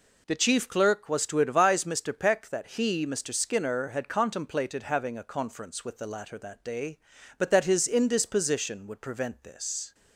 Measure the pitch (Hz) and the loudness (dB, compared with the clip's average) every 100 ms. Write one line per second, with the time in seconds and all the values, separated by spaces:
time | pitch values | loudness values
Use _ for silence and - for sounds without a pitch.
0 | _ _ - 156 233 254 - 180 196 208 | _ _ -6 0 2 2 0 4 4 4
1 | - 151 - 151 135 135 190 185 170 165 | -2 -2 0 2 4 6 4 4 -2 -4
2 | - - 196 214 - 120 - - 226 170 | -4 0 0 0 -4 -10 -8 -2 0 0
3 | 147 131 - 120 - 233 143 123 131 131 | -2 -4 -6 -6 -2 -2 0 -2 -2 -6
4 | 131 208 233 190 147 151 127 135 - 147 | -2 -2 0 -2 -4 -4 -4 -6 -2 -2
5 | 123 117 - 143 120 - 98 - 123 - | -2 -8 -8 -6 -6 -8 -12 -10 -10 -10
6 | 110 107 104 110 101 98 120 117 147 151 | -10 -10 -12 -12 -14 -12 -8 -6 -6 -10
7 | _ - - - 185 190 170 185 - 240 | _ -20 -20 -4 4 4 6 4 4 4
8 | 240 233 - 208 151 139 - 101 101 107 | 4 2 2 0 2 0 -2 -8 -10 -12
9 | 139 117 127 - - - - - - _ | -8 -4 -6 -6 -20 -12 -8 -8 -10 _
10 | _ | _